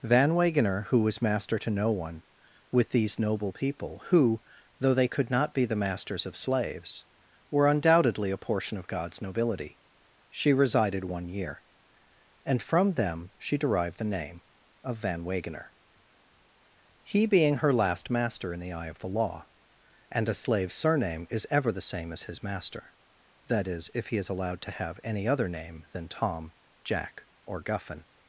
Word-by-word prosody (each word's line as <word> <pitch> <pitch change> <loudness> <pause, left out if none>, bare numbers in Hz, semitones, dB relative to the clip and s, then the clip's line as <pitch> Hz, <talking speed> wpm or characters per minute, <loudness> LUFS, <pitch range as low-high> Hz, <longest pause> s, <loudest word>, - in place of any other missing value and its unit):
Van 125 +6 +6
Wagener, 150 - +2
who 125 -3 +4
was 110 +1 0
master 105 0 +1
to - - -4
no 105 +1 +1
one. 85 -5 -5 0.5
With 125 -2 +3
these 110 -4 +2
noble 105 -3 -1
people, 140 +5 -5
who, 125 -11 +5 0.4
though 130 0 +4
they 130 -1 +4
could 130 0 -2
not 130 +4 +1
be 130 -2 +2
the 110 - -2
masters 100 -3 -1
of - - -7
slaves, 130 -2 -1 0.5
were 145 0 +5
undoubtedly 150 -9 +5
a 95 - -2
portion 105 0 -3
of 90 -1 -11
God's 85 -2 -6
nobility, 105 0 -3 0.5
she 145 - +3
resided 110 -8 +3
one 90 -1 -6
year, 90 -4 -7 0.8
and 130 -4 +1
from 185 - +3
them 90 - -2
she 145 - -1
derived 85 - 0
the 110 - -3
name 85 -5 -5 0.4
of 125 -3 -5
Van 85 -6 -4
Wagener; 90 0 -6 1.3
he 205 +2 +3
being 160 -9 +5
her 140 +2 +3
last 95 -6 +2
master 120 -7 0
in 85 - -9
the 90 +1 -8
eye 85 -1 -8
of 80 0 -12
the - - -8
law, 110 +3 -3 0.6
and 115 -2 -1
a - - +1
slave's 95 -2 +1
surname 105 - +3
is 110 - +1
ever 145 -5 +3
the - - -8
same 85 -1 +1
as 80 - +1
his - - -6
master; 100 -4 -5 0.5
that 110 -5 +1
is, 85 -1 +1
if 120 - -4
he 110 - -1
is 100 - 0
allowed 90 -2 -4
to - - -6
have - - -7
any 110 -1 -4
other 130 -7 +2
name 80 -1 -10
than 85 -2 -9
Tom, 85 -5 -4 0.3
Jack, - - -5 0.2
or - - -7
Guffin. - - -6
110 Hz, 170 wpm, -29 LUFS, 90-125 Hz, 1.3 s, Van